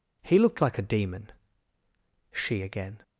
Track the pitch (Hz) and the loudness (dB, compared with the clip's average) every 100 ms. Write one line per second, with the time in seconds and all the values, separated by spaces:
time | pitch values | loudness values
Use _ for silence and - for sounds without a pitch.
0 | _ _ - 190 226 - 139 - 98 110 | _ _ 2 4 4 2 0 0 -2 0
1 | 98 92 104 - _ _ _ _ _ _ | 0 -6 -14 -20 _ _ _ _ _ _
2 | _ _ _ - - 107 95 104 95 107 | _ _ _ -8 -4 -4 -4 -8 -10 -12
3 | _ | _